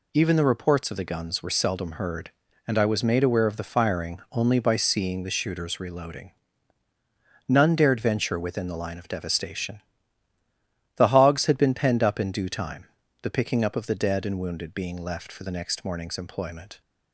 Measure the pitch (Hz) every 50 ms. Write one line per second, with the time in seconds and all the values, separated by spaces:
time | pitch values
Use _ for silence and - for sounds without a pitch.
0 | _ _ _ 147 160 160 165 160 151 135 120 - - 156 147 131 - - 104 95
1 | 90 - 87 82 82 82 90 - - 87 - - - 95 95 92 92 82 78 -
2 | 104 87 82 82 82 - _ _ _ _ _ _ _ - 110 107 104 107 110 101
3 | - 113 117 131 135 127 120 113 113 107 104 107 104 - - 123 113 110 92 87
4 | 82 85 87 95 - _ - 123 117 120 127 123 113 120 113 110 - - - 107
5 | 95 92 92 92 90 95 - - - 107 87 87 85 87 - - 92 90 87 87
6 | 85 85 82 - 90 92 _ _ _ _ _ _ _ _ _ _ _ _ _ _
7 | _ _ _ _ _ _ _ _ _ - 131 139 147 165 170 151 156 139 131 113
8 | - 117 107 107 - - 92 85 85 87 - 104 92 - 85 82 82 82 85 85
9 | 82 - - 87 - 82 - - - 87 - - - - 107 104 _ _ _ _
10 | _ _ _ _ _ _ _ _ _ _ _ _ _ _ _ _ _ _ _ -
11 | 123 104 127 135 135 143 143 - - - 143 - 147 131 127 - - 131 120 113
12 | 117 104 101 - 101 98 92 107 95 92 - - 90 76 78 69 - _ _ _
13 | _ _ _ _ - 113 - - 117 - - 120 113 104 - 127 - - 107 98
14 | - 98 98 98 95 104 98 92 92 90 87 82 85 80 - 101 92 90 90 87
15 | 85 87 85 82 - - - - 95 95 90 87 87 - - - - 98 87 85
16 | 82 85 - - 90 90 - - 92 87 85 82 92 104 - - _ _ _ _
17 | _ _